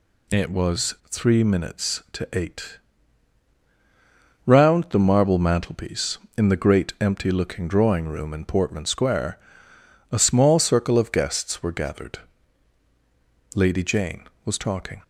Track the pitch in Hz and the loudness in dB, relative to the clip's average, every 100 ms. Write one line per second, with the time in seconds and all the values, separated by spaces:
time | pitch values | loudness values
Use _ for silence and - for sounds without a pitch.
0 | _ _ _ 101 87 95 90 87 - - | _ _ _ -2 0 0 0 0 -4 -8
1 | _ - 120 113 110 92 80 - - - | _ -2 2 4 4 0 -2 -8 -8 -8
2 | _ - 76 92 85 - - - _ _ | _ -12 -6 -4 -6 -10 -18 -20 _ _
3 | _ _ _ _ _ _ _ _ _ _ | _ _ _ _ _ _ _ _ _ _
4 | _ _ _ _ - 131 151 170 165 101 | _ _ _ _ 4 6 6 2 0 2
5 | 95 101 98 90 87 85 - - - - | 4 4 4 2 2 0 -2 -14 -12 -8
6 | - - _ - 104 92 104 98 - - | -8 -8 _ 0 2 4 4 4 2 -4
7 | 104 98 95 92 90 - 82 98 110 90 | -2 -2 -2 -2 -4 -6 -2 2 2 0
8 | 80 76 76 78 78 95 90 85 76 - | -4 -8 -8 -10 -4 -2 -2 -4 -8 -4
9 | 131 95 69 - _ - - - _ _ | -2 -2 -4 -10 _ -20 -20 -20 _ _
10 | _ 120 - 123 143 160 - 120 120 120 | _ -2 2 4 4 4 2 0 2 0
11 | 110 87 71 - - - 85 82 73 - | 2 -2 -2 -6 -8 -8 -6 -6 -8 -8
12 | 65 - _ _ _ _ _ _ _ _ | -14 -16 _ _ _ _ _ _ _ _
13 | _ _ _ _ _ 101 92 92 90 107 | _ _ _ _ _ 0 0 0 -2 -2
14 | 87 - - _ - - - 95 - 98 | -4 -10 -18 _ -8 -6 -6 -6 -10 -16